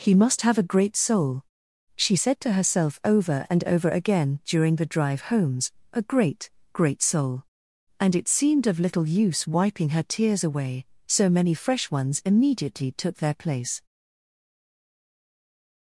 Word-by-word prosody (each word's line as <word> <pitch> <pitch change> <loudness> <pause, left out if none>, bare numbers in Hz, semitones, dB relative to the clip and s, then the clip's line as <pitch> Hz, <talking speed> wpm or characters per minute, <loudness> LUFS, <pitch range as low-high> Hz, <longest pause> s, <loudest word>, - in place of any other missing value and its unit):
"He 205 -7 +4
must 220 +6 +5
have 235 0 +2
a 220 - +3
great 190 +4 +1
soul," 140 - +1 0.5
she 205 - +3
said 250 - +2
to 245 -6 -2
herself 175 -5 +1
over 185 -10 +1
and 175 0 +1
over 175 -2 +1
again 165 -4 0
during 160 -1 +1
the 165 - -1
drive 145 -3 -2
homes, 135 - 0 0.2
"a 235 - -2
great, 240 -1 -1 0.2
great 155 -6 0
soul." 135 -5 0 0.6
And 190 -2 +2
it 175 - -3
seemed 285 -2 +3
of 190 -6 0
little 175 -2 -1
use 180 -1 +1
wiping 175 0 0
her 160 +2 0
tears 215 +3 0
away, 135 -5 -4 0.2
so 200 -4 +3
many 175 -1 +2
fresh 255 - -2
ones 140 0 -2
immediately 200 - +1
took 170 +6 -6
their 150 -1 -1
place. 135 -7 -5
175 Hz, 150 wpm, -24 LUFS, 150-210 Hz, 0.6 s, must